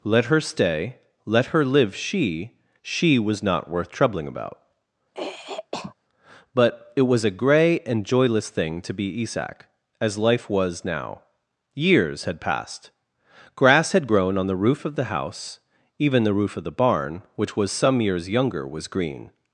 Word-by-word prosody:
Let 115 Hz, +2 st, +3 dB
her 155 Hz, +4 st, +3 dB
stay, 155 Hz, -5 st, -2 dB, 0.3 s
let 115 Hz, +4 st, +2 dB
her 160 Hz, -2 st, +3 dB
live 130 Hz, -7 st, +3 dB
she 85 Hz, +8 st, -3 dB, 0.2 s
she 150 Hz, -8 st, +3 dB
was 105 Hz, -1 st, -2 dB
not 90 Hz, -5 st, -1 dB
worth 85 Hz, 0 st, -4 dB
troubling 80 Hz, -3 st, 0 dB
about. 65 Hz, -, -11 dB, 1.9 s
But 295 Hz, -, +2 dB
it -, -, +4 dB
was 125 Hz, -3 st, +3 dB
a 110 Hz, -, +3 dB
grey 150 Hz, -, +4 dB
and 110 Hz, -5 st, -3 dB
joyless 125 Hz, -2 st, +2 dB
thing 80 Hz, +2 st, -4 dB
to -, -, -8 dB
be 100 Hz, +4 st, -5 dB
Isak, 115 Hz, -, -7 dB, 0.3 s
as 110 Hz, -2 st, -1 dB
life 115 Hz, +1 st, +1 dB
was 95 Hz, -3 st, -1 dB
now. 80 Hz, -8 st, -6 dB, 0.5 s
Years 145 Hz, -, +3 dB
had -, -, -6 dB
passed. -, -, -5 dB, 0.6 s
Grass 150 Hz, +5 st, +6 dB
had 190 Hz, -9 st, +2 dB
grown 95 Hz, -3 st, +2 dB
on 95 Hz, -, -1 dB
the 95 Hz, -1 st, -1 dB
roof 125 Hz, -, +1 dB
of 155 Hz, -3 st, -5 dB
the 140 Hz, -, -2 dB
house, 110 Hz, -, -7 dB, 0.4 s
even 135 Hz, -5 st, +3 dB
the 105 Hz, -2 st, +2 dB
roof 100 Hz, 0 st, -1 dB
of -, -, -7 dB
the -, -, -8 dB
barn, 105 Hz, -, 0 dB
which 105 Hz, 0 st, -4 dB
was 105 Hz, -2 st, 0 dB
some 130 Hz, -2 st, +3 dB
years 95 Hz, -4 st, -2 dB
younger, 120 Hz, -, -1 dB
was 80 Hz, +2 st, -9 dB
green. 80 Hz, -9 st, -6 dB
110 Hz, 165 wpm, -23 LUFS, 95-130 Hz, 1.9 s, Grass